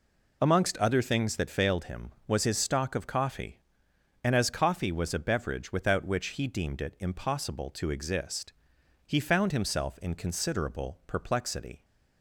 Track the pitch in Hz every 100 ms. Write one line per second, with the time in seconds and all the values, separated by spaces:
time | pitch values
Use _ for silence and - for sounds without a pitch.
0 | _ _ _ _ 143 170 180 - 107 127
1 | 120 113 110 - 87 - 98 90 - 60
2 | 58 - - 107 117 107 - 135 131 113
3 | - 131 135 - 55 - _ _ _ _
4 | _ _ 123 123 120 - 160 180 104 82
5 | 82 80 76 113 - 65 - 92 104 98
6 | 92 95 - - 135 104 78 67 76 -
7 | 90 90 - 143 - 73 69 - 80 71
8 | 76 92 - - - _ _ _ _ _
9 | _ 147 - 175 202 131 98 - 69 -
10 | 90 85 90 82 - 120 71 78 64 -
11 | - 87 - 123 - - 60 - _ _
12 | _ _